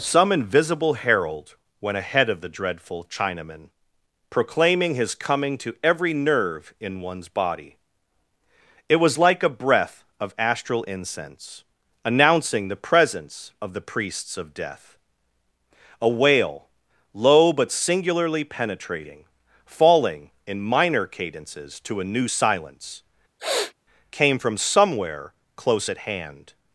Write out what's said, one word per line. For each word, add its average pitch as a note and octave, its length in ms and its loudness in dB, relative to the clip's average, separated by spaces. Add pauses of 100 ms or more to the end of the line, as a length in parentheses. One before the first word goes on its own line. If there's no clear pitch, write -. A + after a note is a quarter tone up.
Some F#3 300 4
invisible D#3 640 2
herald F2 580 0 (260)
went G2+ 160 -4
ahead A#2 320 0
of G2 140 -4
the F2+ 80 -12
dreadful F2 540 -8
Chinaman, D#2+ 680 -8 (600)
proclaiming E3+ 640 2
his A#2+ 180 -4
coming C#3 460 -4
to - 240 -10
every E3+ 280 2
nerve C3 680 -2
in F#2+ 220 -10
one's F2+ 260 -12
body. D#2+ 500 -4 (1120)
It D3+ 60 6
was E3 240 2
like F3 240 4
a F3 60 2
breath B2 540 0 (160)
of G2+ 200 -6
astral A#2 460 -2
incense, F2 800 -12 (380)
announcing C3 640 2
the G2 140 -10
presence A2+ 680 0 (100)
of F#2+ 120 -12
the F#2 80 -8
priests - 560 -8
of D#2+ 180 -12
death. D2 420 -12 (1040)
A A#2 80 4
wail, A#2 600 2 (440)
low D3 400 6
but C3+ 180 0
singularly E3+ 720 -2
penetrating, F2 840 -8 (420)
falling A#2 640 2 (160)
in G2 140 -8
minor B2+ 440 0
cadences D#2 760 -14
to G#2+ 180 -6
a F#2 60 -4
new A#2+ 220 -2
silence, F2+ 800 -4 (1080)
came C#3 260 2
from A2 220 -4
somewhere F#2+ 760 0 (220)
close - 320 0
at - 220 -8
hand. D#2+ 460 -10 (200)